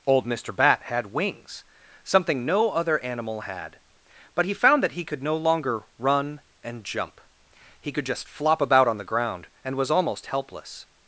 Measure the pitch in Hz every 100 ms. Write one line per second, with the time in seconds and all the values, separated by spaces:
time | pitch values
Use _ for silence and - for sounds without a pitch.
0 | - 135 117 117 - 98 139 131 - 120
1 | 104 120 196 - - - _ _ - -
2 | - 190 175 139 123 196 226 160 165 151
3 | 123 120 113 110 101 92 80 - _ _
4 | _ - - - 180 202 254 294 175 151
5 | 160 143 143 156 160 165 139 113 - -
6 | 131 143 143 147 _ _ 117 120 101 113
7 | 85 - _ _ _ _ - _ 151 139
8 | 131 123 - - 151 160 131 131 123 107
9 | 98 113 120 90 - _ 131 135 135 165
10 | 160 101 - 139 135 87 - - - _